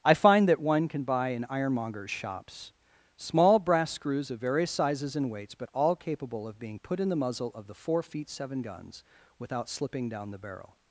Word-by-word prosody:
I 155 - +9
find 205 +1 +8
that 165 - +6
one 155 +1 +2
can 145 -2 -5
buy 130 -1 0
in 120 -1 -4
ironmongers' 115 -7 -3
shops - - -8 0.4
small 185 +7 +6
brass 165 -5 +2
screws 140 -1 -4
of 125 - -7
various 145 +8 0
sizes 145 0 -1
and 140 -4 -1
weights, 105 -2 -10
but 125 - -11
all 155 +6 +3
capable 135 -10 -7
of 110 -1 -13
being 110 -2 -11
put 180 +1 -5
in 195 0 0
the 180 - 0
muzzle 125 -4 -3
of 110 -2 -15
the 105 - -16
four 165 +1 -1
feet 150 -2 -10
seven 135 -2 -7
guns 100 -7 -14 0.3
without 120 -1 -7
slipping 135 -4 -5
down 105 -2 -9
the 100 - -13
barrel. 95 -2 -14
135 Hz, 205 wpm, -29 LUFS, 115-155 Hz, 0.4 s, I